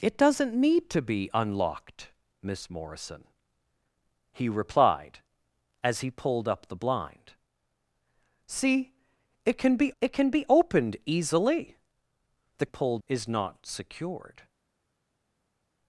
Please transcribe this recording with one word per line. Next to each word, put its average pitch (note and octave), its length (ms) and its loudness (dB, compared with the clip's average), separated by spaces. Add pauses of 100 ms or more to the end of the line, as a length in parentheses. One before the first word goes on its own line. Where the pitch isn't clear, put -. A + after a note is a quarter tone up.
"It F#3+ 160 -2
doesn't C#4 420 2
need D#4+ 320 2
to E3+ 100 0
be G#2 300 -2
unlocked, G2+ 760 -2 (320)
Miss F#2+ 300 -8
Morrison," D#2+ 540 -12 (1040)
he B2 180 -4
replied, G2+ 720 2 (640)
as B2 160 0
he C3+ 100 -6
pulled A#2+ 380 -4
up G#2 220 -4
the - 60 -10
blind. A2+ 580 -6 (1120)
"See, C4 460 0 (520)
it B3 140 0
can C4 180 4
be C#4+ 240 0
it B3+ 140 0
can C#4 160 2
be D4 160 0
opened E3+ 500 4 (100)
easily E3+ 680 0 (840)
the C#3+ 80 -2
pulled A#2+ 420 -4
is A#2 220 -6
not G#2 380 -6
secured." - 760 -14 (1400)